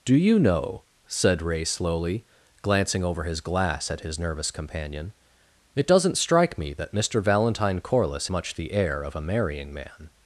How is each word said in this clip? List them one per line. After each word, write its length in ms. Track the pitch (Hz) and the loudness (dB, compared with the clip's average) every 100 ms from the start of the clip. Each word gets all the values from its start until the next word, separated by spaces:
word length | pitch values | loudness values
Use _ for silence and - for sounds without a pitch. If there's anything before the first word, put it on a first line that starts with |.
"Do 120 | - | 6
you 240 | 139 196 220 | 6 6 6
know," 440 | 120 82 - 95 _ _ | 6 4 -2 -8 _ _
said 380 | _ - 101 87 | _ 2 2 2
Ray 200 | 85 80 | 0 -2
slowly, 640 | 82 - 87 82 85 104 _ _ _ _ | -4 -2 -2 0 -2 -4 _ _ _ _
glancing 400 | 101 98 98 95 | 2 2 2 0
over 200 | 90 82 | -2 -2
his 160 | 82 80 | -4 -6
glass 520 | - 90 92 73 - | -2 0 0 -2 -4
at 100 | 82 | -6
his 160 | 82 78 | -6 -6
nervous 320 | 85 76 76 | -4 -4 -6
companion, 640 | - 76 82 73 73 87 - _ _ _ _ _ | -8 -8 -8 -8 -8 -10 -12 _ _ _ _ _
"it 100 | - | -4
doesn't 320 | 143 185 185 - | 4 4 4 0
strike 400 | - 170 170 - | 2 4 2 -2
me 160 | 73 | -6
that 200 | 73 82 | -6 -4
Mister 280 | 98 - 113 | -2 0 0
Valentine 600 | 101 101 117 104 101 92 | 2 4 2 0 0 -2
Corliss 460 | - 127 85 71 - | 0 0 2 -2 -4
much 240 | 90 - | -4 -4
the 160 | - 82 | -8 -2
air 320 | 101 87 71 | 0 0 -2
of 140 | 71 80 | -4 -6
a 60 | |
marrying 520 | 78 110 92 73 71 | -4 -2 -2 -4 -8
man." 360 | 71 - - 78 _ | -12 -12 -16 -20 _